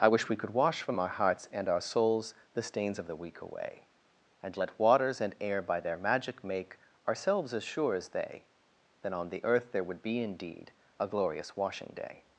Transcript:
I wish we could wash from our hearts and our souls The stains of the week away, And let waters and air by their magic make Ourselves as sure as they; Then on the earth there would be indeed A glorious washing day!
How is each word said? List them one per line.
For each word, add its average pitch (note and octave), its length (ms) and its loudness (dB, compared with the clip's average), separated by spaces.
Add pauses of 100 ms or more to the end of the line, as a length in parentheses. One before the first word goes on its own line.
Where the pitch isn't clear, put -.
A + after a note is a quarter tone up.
I A2 40 10
wish A2 200 6
we A2+ 80 2
could G#2 140 -6
wash C3+ 320 2
from G2 160 -2
our F2+ 100 2
hearts F2+ 460 2
and G2 160 -2
our F2 100 4
souls A2+ 540 2 (220)
The A#2 80 -2
stains G#2 340 -2
of E2+ 80 -8
the E2 100 -8
week E2 260 -12
away, - 420 -10 (580)
And F#2+ 160 -6
let F#2+ 220 -4
waters B2+ 420 6
and G2+ 180 -2
air G2+ 220 0
by F2 180 0
their E2 160 -2
magic A#2 480 -2
make F#2+ 360 -6 (280)
Ourselves D3 460 0
as A2 100 -2
sure C#3+ 300 0
as F2+ 160 -2
they; - 320 -6 (600)
Then F#2+ 100 -4
on F2 160 -4
the F2+ 160 -6
earth A#2+ 260 2
there F#2+ 120 0
would F2 180 -6
be A#2 220 -2
indeed F2+ 480 -8 (260)
A G#2 80 0
glorious F#2 480 -2
washing - 400 -4
day! - 300 -12 (140)